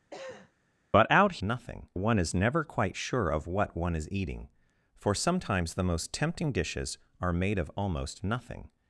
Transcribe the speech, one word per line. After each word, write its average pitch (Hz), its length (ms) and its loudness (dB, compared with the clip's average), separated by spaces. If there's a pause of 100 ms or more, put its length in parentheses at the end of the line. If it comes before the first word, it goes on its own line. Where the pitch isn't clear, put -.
(960)
But 208 160 8
out 180 320 4
nothing - 520 -6
one 104 240 2
is 82 140 2
never 123 320 2
quite - 320 -2
sure 113 320 -2
of 76 180 0
what 92 300 -2
one 85 180 0
is 76 160 -4
eating, 78 380 -4 (480)
for 101 180 2
sometimes 90 600 0
the 95 80 0
most 87 320 0
tempting 156 360 -2
dishes 80 460 -4 (240)
are 90 100 0
made 87 280 2
of 80 180 -4
almost 90 480 -4
nothing. 95 460 -6 (180)